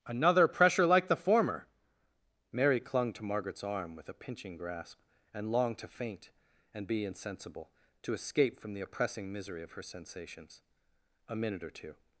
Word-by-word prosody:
Another 170 Hz, +10 st, +6 dB
pressure 180 Hz, 0 st, +6 dB
like 180 Hz, +1 st, +6 dB
the 165 Hz, -, +4 dB
former! 205 Hz, +7 st, +2 dB, 0.8 s
Mary 130 Hz, +1 st, +4 dB
clung 125 Hz, -2 st, -1 dB
to 110 Hz, -, -13 dB
Margaret's 100 Hz, -2 st, -4 dB
arm 95 Hz, -5 st, -5 dB
with -, -, -17 dB
a -, -, -9 dB
pinching 90 Hz, -3 st, -11 dB
grasp, 85 Hz, 0 st, -9 dB, 0.3 s
and 105 Hz, +1 st, -6 dB
longed 120 Hz, -1 st, +1 dB
to -, -, -11 dB
faint, 115 Hz, -7 st, -9 dB, 0.4 s
and 105 Hz, -2 st, -9 dB
be 110 Hz, -2 st, -1 dB
insensible, 95 Hz, -2 st, -10 dB, 0.3 s
to -, -, -4 dB
escape 140 Hz, -5 st, +1 dB
from 105 Hz, -1 st, -10 dB
the 100 Hz, -, -8 dB
oppressing 105 Hz, -3 st, -4 dB
misery 100 Hz, -4 st, -9 dB
of 85 Hz, -, -14 dB
her -, -, -11 dB
sensations. -, -, -14 dB, 0.6 s
A 115 Hz, -, -7 dB
minute 110 Hz, -4 st, -4 dB
or -, -, -8 dB
two. -, -, -14 dB
110 Hz, 165 wpm, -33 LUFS, 100-130 Hz, 0.8 s, Another